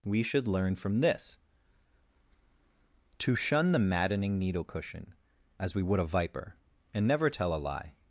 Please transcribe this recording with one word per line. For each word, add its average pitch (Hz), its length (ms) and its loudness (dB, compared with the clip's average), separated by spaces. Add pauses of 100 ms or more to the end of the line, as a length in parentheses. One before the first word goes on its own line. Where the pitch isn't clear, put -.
We 104 200 0
should 127 240 0
learn 95 280 2
from 101 260 -2
this - 360 0 (1800)
to 127 160 2
shun 160 360 2
the 165 80 4
maddening 98 600 2
needle 90 240 -2
cushion - 500 -10 (460)
as 95 160 -4
we 98 80 2
would 95 160 2
a 87 60 2
viper, 85 500 -2 (360)
and 104 160 0
never 151 220 2
tell 90 240 0
a 78 80 -2
lie. 71 320 -6 (160)